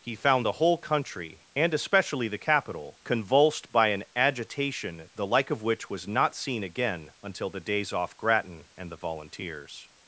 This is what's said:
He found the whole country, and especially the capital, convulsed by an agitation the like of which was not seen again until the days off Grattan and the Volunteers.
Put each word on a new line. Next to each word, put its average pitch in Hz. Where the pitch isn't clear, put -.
He 117
found 127
the 101
whole 165
country, 92
and 160
especially 147
the 104
capital, 85
convulsed 127
by 113
an 101
agitation 123
the 101
like 123
of 120
which 110
was 95
not 127
seen 117
again 87
until 98
the 95
days 101
off 90
Grattan 90
and 87
the 80
Volunteers. 80